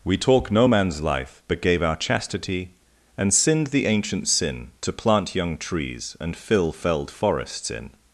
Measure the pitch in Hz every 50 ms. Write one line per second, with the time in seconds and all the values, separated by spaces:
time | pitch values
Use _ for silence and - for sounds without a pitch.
0 | - 90 95 - - - 131 127 120 - 104 107 123 127 117 101 95 92 80 76
1 | 78 78 71 65 65 - - - _ - 87 82 - 92 87 85 82 80 80 -
2 | - - 123 104 - - - 95 - - 92 90 92 90 _ _ _ _ _ _
3 | _ _ _ - 101 101 95 - - 160 156 156 156 131 143 139 - 110 107 104
4 | 101 - 101 90 - - - - - 76 64 60 58 - - _ - - - -
5 | - 113 107 104 92 - - 92 87 87 78 - - - 95 82 71 64 62 60
6 | - - - - 73 85 82 - - - 113 101 87 78 76 - - 87 82 73
7 | 71 69 - - - 104 85 64 60 - - - - - 58 57 57 - - _
8 | _ _